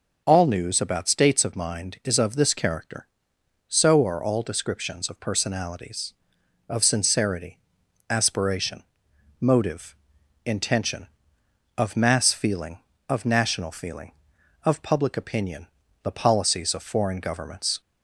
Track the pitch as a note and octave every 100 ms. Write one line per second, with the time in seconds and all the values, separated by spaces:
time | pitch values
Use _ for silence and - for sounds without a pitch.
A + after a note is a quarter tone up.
0 | _ _ - D#3+ E3+ G2 F2 F#2 G2 F2+
1 | - - C#3+ C#3 F#2+ F#2 E2+ E2+ F2+ -
2 | - A#2+ G#2+ C3 C#3+ - F2+ D#2+ - -
3 | - _ _ _ _ _ _ - D#3+ D#3
4 | G#2+ E2+ G#2 A2 A2+ G#2 - G2+ - E2+
5 | - - - G2 G#2 F#2+ F2 F2 - -
6 | - _ _ _ _ _ - A#2 - A2
7 | F#2+ - G#2 F2 F2 _ _ _ _ _
8 | _ A2+ - - G2 F#2+ - - _ _
9 | _ _ _ _ B2+ B2+ G2 D#2+ - _
10 | _ _ _ _ - G#2+ - A#2 - -
11 | F#2+ _ _ _ _ _ _ - A2 -
12 | A#2 B2+ - - A2 F#2 D#2+ G2 _ _
13 | - C3 A#2+ A#2 A2+ - E2 - F2+ D2+
14 | E2 _ _ _ _ _ E3 D3+ - D3+
15 | C#3 - - A2+ F#2+ D2+ E2+ _ _ _
16 | G2+ - A#2 A2 F#2+ F#2 E2 E2 - A2+
17 | G2+ F#2 F#2 E2+ D2+ F#2 - - _ _